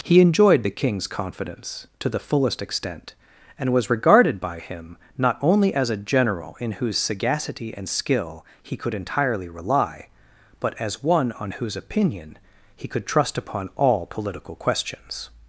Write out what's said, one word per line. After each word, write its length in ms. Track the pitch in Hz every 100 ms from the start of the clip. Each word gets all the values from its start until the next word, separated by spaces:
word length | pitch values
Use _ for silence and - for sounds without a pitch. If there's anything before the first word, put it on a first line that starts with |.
He 160 | - 175
enjoyed 440 | 180 165 208 147
the 80 | 104
king's 380 | - 131 101 -
confidence 800 | - 92 - 78 85 - - - _
to 100 | 131
the 100 | 107
fullest 420 | - 147 131 -
extent, 520 | 95 - 95 80 - - _ _ - -
and 160 | 131
was 160 | 127 113
regarded 500 | 113 156 214 190 101
by 200 | 90 85
him 380 | - 87 82 87 - -
not 200 | 127 -
only 320 | 147 208 196
as 160 | 139 120
a 80 | 104
general 580 | 104 135 120 90 80 -
in 140 | 117
whose 240 | 101 120 98
sagacity 760 | - 98 117 147 - 131 113 101
and 120 | 95
skill 580 | - - 127 82 80 - _
he 140 | - 123
could 180 | 123
entirely 560 | 107 92 - 139 107 90
rely, 580 | 82 90 139 87 76 - _ - _ _ _
but 200 | 113 -
as 240 | 110 -
one 280 | 143 170 123
on 180 | - 101
whose 240 | - 113 95
opinion 600 | - 214 190 95 78 76 _ _ - -
he 120 | -
could 180 | 123 -
trust 320 | 151 139 -
upon 320 | - 104 95 -
all 300 | 135 101 85
political 500 | - 101 85 - 85
questions. 720 | - 110 - - - - - -